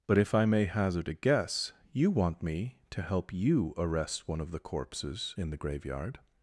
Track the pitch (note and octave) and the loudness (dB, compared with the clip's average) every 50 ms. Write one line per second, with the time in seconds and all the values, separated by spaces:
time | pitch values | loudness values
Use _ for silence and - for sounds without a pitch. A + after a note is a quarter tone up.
0 | _ - G#2 G2 G#2 - - A2 A2 A2 A2 G#2+ G#2 F#2 - A2 G2 F#2+ F2 F2 | _ 4 4 4 6 6 4 4 4 6 4 4 4 2 2 0 0 2 0 0
1 | D#2+ - D#2+ - - B2+ D3 B2 F2 - - - - - - _ - - - B2+ | -2 -4 -6 0 2 2 4 4 2 -2 -4 -6 -6 -8 -10 _ -20 -8 0 2
2 | D#3 G3+ F#3+ A#2 F2+ E2+ E2 - - E2 D#2 E2+ G#2+ B2+ - _ _ _ - G2+ | 2 4 4 4 2 2 2 -2 -4 -4 -2 -2 -4 -6 -8 _ _ _ -8 -8
3 | E2+ D#2+ F#2+ F2+ E2+ - G2 F2+ G2+ C3+ E3+ C#3 F2+ D2+ - - F2 E2+ D#2+ D#2+ | -4 0 -2 -2 -2 -2 -6 0 2 2 4 2 2 0 -2 -2 0 0 2 0
4 | D2+ - - - - - D#2+ D#2+ D#2 E2 E2+ - _ - - D2+ B1+ - - - | -2 -2 -6 -8 -6 -4 -4 -4 -4 -6 -8 -10 _ -6 -4 -4 -4 -6 -8 -8
5 | - C#2+ C#2 - - - - - F2+ D#2 D2+ D2 - D2 C#2+ C#2+ - C#2 C2+ C#2 | -6 -6 -6 -6 -8 -8 -6 -6 -6 -6 -6 -4 -4 -4 -4 -4 -6 -6 -6 -6
6 | D2 G#2 C3+ - _ _ _ _ | -6 -8 -10 -14 _ _ _ _